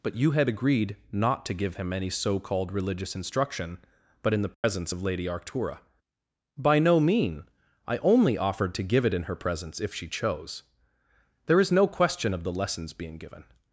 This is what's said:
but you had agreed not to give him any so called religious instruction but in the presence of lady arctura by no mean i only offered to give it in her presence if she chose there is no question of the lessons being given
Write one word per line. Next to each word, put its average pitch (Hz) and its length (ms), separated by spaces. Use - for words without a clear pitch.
but 101 120
you 139 160
had 143 180
agreed 107 460
not 110 340
to - 80
give 92 220
him 90 180
any 92 160
so 98 300
called 92 320
religious 95 440
instruction 92 640
but 110 120
in 104 80
the 101 80
presence 95 440
of 90 120
lady 90 220
arctura 87 540
by 147 220
no 165 200
mean 147 460
i 120 120
only 196 380
offered 95 380
to 104 80
give 120 220
it 101 80
in 87 100
her 87 120
presence 82 460
if 104 140
she 87 120
chose 85 560
there 165 120
is 185 120
no 185 160
question 160 460
of 87 100
the 87 100
lessons 87 400
being 80 240
given 80 280